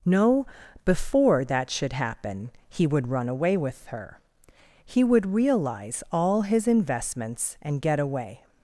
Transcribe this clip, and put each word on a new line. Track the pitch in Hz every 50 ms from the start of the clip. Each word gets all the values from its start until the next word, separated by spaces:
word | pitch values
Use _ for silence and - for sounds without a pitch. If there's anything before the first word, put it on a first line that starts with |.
| _
No, | 175 185 196 214 233 254 277 262 - - - - - - - _
before | - 185 - - - - 277 277 254 165 127 135
that | 123 135 127 131 -
should | - - 147 131 123
happen, | 135 131 113 110 - - 104 98 98 104 123 - - _ _
he | - - 175
would | 147 147 147 123 120
run | 131 127 120 123
away | 127 131 165 180 196
with | 190 143 131 127 - -
her. | - - 113 98 - - - _ _ _ _ _ _ _ _ _ _ _ _ _
He | - - 247 254
would | 240 240 226 190 190 190
realize | 220 247 285 269 214 151 127 110 101 101 107 - - - -
all | - 170 170 185 202 220
his | 208 196 220 226 220
investments | 240 233 226 185 139 131 117 - - - 127 113 113 117 - - - - _
and | - 151 147 139
get | 135 156 151 143
away. | 143 139 139 131 117 101 - - _ _ _ _